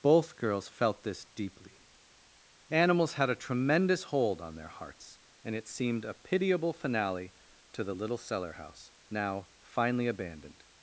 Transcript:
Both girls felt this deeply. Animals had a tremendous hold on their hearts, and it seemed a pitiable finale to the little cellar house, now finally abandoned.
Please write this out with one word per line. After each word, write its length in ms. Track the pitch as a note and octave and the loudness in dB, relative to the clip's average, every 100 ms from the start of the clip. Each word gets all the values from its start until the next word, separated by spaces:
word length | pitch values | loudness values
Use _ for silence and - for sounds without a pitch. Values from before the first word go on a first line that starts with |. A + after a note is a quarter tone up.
Both 340 | C#3+ E3 D#3 | 8 6 6
girls 320 | - A2+ G2+ - | -4 0 0 -4
felt 360 | - A#2 G2+ | 0 0 0
this 220 | A2 F#2 | -6 -8
deeply. 600 | - - G2 - F#2 - - - - - - - - - - | -12 -8 -8 -8 -20 -20 -20 -20 -20 -20 -20 -20 -20 -20 -2
Animals 440 | D#3+ F3 F3 D#3+ | 4 6 6 2
had 160 | - C3 | 2 0
a 60 | |
tremendous 680 | A#2+ - B2 C3+ D#3+ F#3+ F#3 | 0 -2 0 2 4 4 0
hold 360 | - C#3+ A2+ E2 | 0 0 2 0
on 140 | E2 | -8
their 140 | D#2+ D#2+ | -12 -14
hearts, 500 | - D2+ - - - - - | -12 -14 -14 -20 -20 -20 -14
and 120 | A#2+ | -8
it 120 | A2 - | -8 -8
seemed 380 | - B2 A#2 | -4 -2 -2
a 80 | A2 | -6
pitiable 600 | - - F#3 F#3+ F3+ E3 | -12 -2 0 2 2 0
finale 600 | D#3 C#3 A2+ G2+ F#2 F#2 - - - - | -4 -2 0 0 -2 -6 -14 -20 -20 -14
to 100 | - | -6
the 100 | G2+ | -4
little 260 | F#2+ G#2+ A#2+ | -4 -4 -6
cellar 360 | - G#2 F2 | -4 -4 -4
house, 380 | - D2+ - - - - | -10 -16 -18 -20 -20 -8
now 360 | G#2+ G2+ G2 F#2+ - | -4 -2 -4 -8 -20
finally 460 | - - A#2+ B2 A#2+ | -6 0 0 2 -2
abandoned. 560 | G#2+ F2+ D#2 D2 - - _ | -2 -8 -10 -16 -20 -20 _